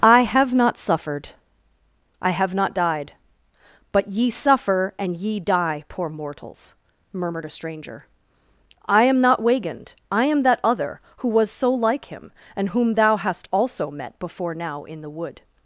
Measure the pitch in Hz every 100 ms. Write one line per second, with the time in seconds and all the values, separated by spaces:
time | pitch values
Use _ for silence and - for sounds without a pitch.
0 | 226 240 233 254 269 247 240 - - 165
1 | - 147 - - _ _ _ _ _ _
2 | _ _ 185 165 190 190 196 185 175 156
3 | 143 _ _ _ _ _ _ _ _ 196
4 | 196 196 247 - 277 269 - 190 185 -
5 | 190 170 208 214 175 180 170 151 - -
6 | 165 156 147 147 - - - - _ _
7 | _ 190 175 165 160 - 160 156 147 120
8 | - _ _ _ _ _ _ - - 202
9 | 247 262 254 254 226 254 175 123 - -
10 | _ 202 269 294 262 247 220 226 143 -
11 | _ - 247 220 214 - 254 262 226 269
12 | - - - _ - - 196 233 233 220
13 | 214 214 190 170 - 190 254 - 147 143
14 | 123 _ 175 - 175 160 170 143 - 156
15 | 151 156 160 - _ _